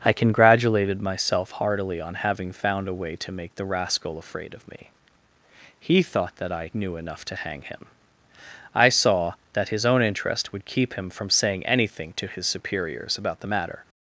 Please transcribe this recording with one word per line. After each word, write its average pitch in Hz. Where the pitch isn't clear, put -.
I 110
congratulated 113
myself 95
heartily 98
on 80
having 92
found 98
a 95
way 87
to -
make 87
the 98
rascal 90
afraid 80
of -
me; -
he 180
thought 92
that 90
I 82
knew 95
enough 82
to -
hang 76
him. -
I 120
saw 90
that 101
his 107
own 123
interest -
would 101
keep -
him 92
from 101
saying 98
anything 107
to 98
his 90
superiors 87
about 101
the 101
matter. 101